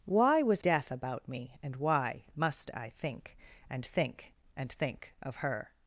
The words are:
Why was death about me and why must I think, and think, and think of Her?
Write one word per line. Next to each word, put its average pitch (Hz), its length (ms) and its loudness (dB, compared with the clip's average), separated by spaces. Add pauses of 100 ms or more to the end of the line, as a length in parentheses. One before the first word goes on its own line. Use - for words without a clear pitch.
Why 254 360 6
was 214 220 2
death 156 300 2
about 127 360 -6
me 123 360 -10
and 131 140 -6
why 139 460 2 (120)
must 151 380 -2
I 117 160 -8
think, - 480 -8 (320)
and 127 160 -4
think, - 480 -2 (220)
and 131 160 -6
think - 500 -6
of 131 160 -8
Her? 123 360 -4 (140)